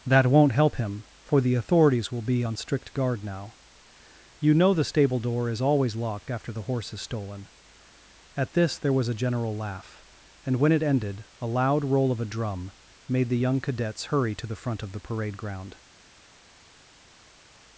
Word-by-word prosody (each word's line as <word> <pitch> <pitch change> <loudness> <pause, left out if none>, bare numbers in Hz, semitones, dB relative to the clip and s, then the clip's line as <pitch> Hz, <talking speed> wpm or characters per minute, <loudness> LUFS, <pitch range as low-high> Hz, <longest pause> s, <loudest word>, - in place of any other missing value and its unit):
"That 130 -1 +6
won't 145 -2 +7
help 150 +4 +3
him, 105 -3 -5 0.2
for 145 -3 +3
the 125 -1 +2
authorities 130 - +4
will 120 -2 -5
be 125 +1 0
on 115 -2 -2
strict 130 +5 -5
guard 125 -6 -2
now. 100 +1 -10 0.8
You 150 0 +5
know 185 +4 +6
the 155 -5 +1
stable 140 -4 +2
door 120 0 -2
is 115 +1 -4
always 135 -4 +2
locked 115 +1 -5
after 120 -1 -7
the 110 0 -8
horse 120 -2 -5
is 105 - -9
stolen." 100 -3 -9 0.9
At 135 - -2
this 170 -4 +2
there 140 -2 0
was 130 -3 +1
a 120 - -1
general 115 -2 -2
laugh, 100 -3 -10 0.4
and 130 -1 +1
when 150 +5 +5
it 160 -1 +3
ended 110 -8 -1 0.2
a 120 - -5
loud 130 +5 +2
roll 135 -1 +2
of 120 - -5
a 110 -3 -5
drum 100 -4 -5 0.4
made 130 -1 +1
the 125 -1 +1
young 125 +2 +1
cadets 120 -6 -4
hurry 130 -7 0
to 115 - -9
the 110 - -7
front 115 -1 -6
of 105 -3 -9
the 105 - -9
parade 105 -1 -6
ground. 100 -2 -10
120 Hz, 185 wpm, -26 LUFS, 110-135 Hz, 0.9 s, won't